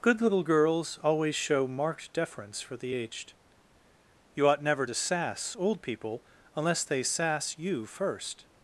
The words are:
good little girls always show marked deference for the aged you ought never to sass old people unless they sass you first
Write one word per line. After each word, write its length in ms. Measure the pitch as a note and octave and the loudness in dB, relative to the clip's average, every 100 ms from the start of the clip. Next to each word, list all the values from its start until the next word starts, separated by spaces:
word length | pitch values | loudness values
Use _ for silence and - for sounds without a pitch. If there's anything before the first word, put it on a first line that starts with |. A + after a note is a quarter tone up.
good 180 | A#3 A3+ | 4 4
little 220 | A#3 F#3+ | 4 2
girls 560 | D#3 D#3 D#3 E3 D#3 - | 4 6 6 4 -2 0
always 320 | D3+ D#3 D#3 | 2 4 2
show 320 | D3+ - C#3+ C3 | -2 2 2 2
marked 440 | C3 D#3 D#3 - | 0 -2 -4 -6
deference 480 | - E3 - G#2 G#2 | -4 -4 -6 -10 -12
for 160 | - | -10
the 200 | B2+ B2+ | -8 -4
aged 400 | B2+ A2+ - - - _ _ _ _ _ _ _ _ _ | -4 -4 -8 -14 -20 _ _ _ _ _ _ _ _ _
you 140 | - C#3+ | 2 4
ought 160 | C#3+ | 4
never 240 | D3 C#3 | 2 0
to 80 | B2+ | 0
sass 640 | A2+ - F3 C#3+ G2 - A#3 | -2 -2 -2 -2 -6 -8 -2
old 240 | F#3 G#3 | -2 -2
people 440 | - A2 A2 A2+ - - - | -4 -6 -6 -8 -12 -20 -10
unless 300 | - D#3+ E3 | -4 -2 -2
they 180 | - C3+ | -2 -2
sass 560 | B2 - E3 D3+ - - | -2 -2 -2 -2 -4 -8
you 280 | F3 D3 | -6 -4
first 640 | G#2+ - F#3+ G#2 - - - _ | -6 -6 -6 -4 -10 -14 -18 _